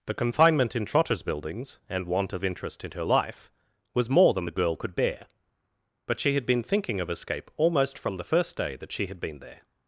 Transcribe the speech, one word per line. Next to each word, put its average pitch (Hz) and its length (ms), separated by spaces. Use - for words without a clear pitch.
The 113 60
confinement 139 600
in 110 100
Trotter's 123 380
Buildings 82 640
and 92 200
want 92 260
of 92 100
interest 92 400
in 85 80
her 87 120
life 110 480
was 120 160
more 151 240
than 90 140
the 90 60
girl 85 260
could 92 180
bear, 117 320
but - 140
she 139 140
had 127 120
been 123 160
thinking 170 380
of 87 100
escape - 460
almost 151 420
from - 180
the - 80
first - 320
day 73 200
that - 160
she 101 140
had 87 120
been 78 200
there. - 220